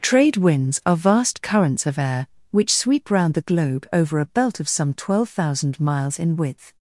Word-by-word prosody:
Trade 275 +4 +4
winds 145 -8 +1
are 175 0 +2
vast 205 +8 +2
currents 185 -12 +1
of 150 -1 -3
air, 130 -2 -2 0.2
which 210 0 +3
sweep 270 -1 +1
round 175 -6 +2
the 165 - 0
globe 150 -5 -2
over 160 -3 +1
a 150 - -1
belt 240 - -1
of 155 - -7
some 145 -2 0
twelve 205 - -1
thousand 145 -7 -3
miles 140 -2 -1
in 165 -1 -1
width. 150 -6 -6
165 Hz, 190 wpm, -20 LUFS, 140-200 Hz, 0.2 s, Trade